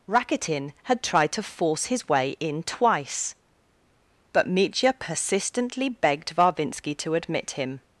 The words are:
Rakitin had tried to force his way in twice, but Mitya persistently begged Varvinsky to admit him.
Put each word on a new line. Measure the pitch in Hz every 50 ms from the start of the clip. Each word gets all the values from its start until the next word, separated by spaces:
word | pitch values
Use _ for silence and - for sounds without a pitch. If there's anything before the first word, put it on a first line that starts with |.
| _
Rakitin | - 196 240 254 - 320 - - - 156 143 139 147 - _ _
had | - 254 247 -
tried | - - - 147 156 -
to | 226 202
force | - - - 175 160 156 - -
his | - 254 240 - -
way | 147 135 131 139 - _
in | 165 160 147 156 165
twice, | - - - 240 233 196 151 139 - - - - - - _ _ _ _ _ _ _ _ _ _ _ _ _ _ _ _ _ _ _ -
but | 185 -
Mitya | - 185 185 196 - - - - 262 262
persistently | _ - - 160 - - - 196 196 - - - 247 247 240 - 254 262 277
begged | 240 _ - 151 143 151 - - 160
Varvinsky | - 175 180 175 - 151 - - - - 151 147 -
to | - 160 160
admit | 165 - - 165 143 - -
him. | - - 131 131 135 135 _ _ _ _